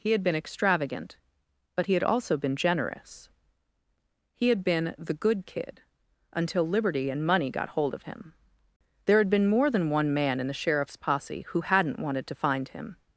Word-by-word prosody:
He 220 +1 +2
had 215 -4 +1
been 180 -3 +2
extravagant, 160 -2 -1 0.6
but 180 - 0
he 195 +1 +1
had 175 - +2
also 230 -7 +1
been 140 -1 -2
generous. 175 +5 -2 1.0
He 245 - -1
had 235 -6 +3
been 165 -3 0
"the 160 -1 -6
good 205 +2 0
kid," - - -9 0.5
until 170 0 0
liberty 170 -9 0
and 145 +4 -3
money 170 -6 +3
got - - -4
hold 145 -4 -1
of - - -14
him. - - -14 0.7
There 205 +2 +7
had 215 -2 +5
been 200 0 +4
more 260 +8 +4
than 175 -8 +1
one 150 -1 +1
man 140 -3 +1
in 130 - -3
the 140 - -4
sheriff's 145 -2 -1
posse 140 0 -3
who 170 -2 -2
hadn't 190 -5 +2
wanted 135 -3 -4
to - - -8
find 135 -3 -1
him. 210 -6 -13
170 Hz, 185 wpm, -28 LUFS, 145-200 Hz, 1.0 s, There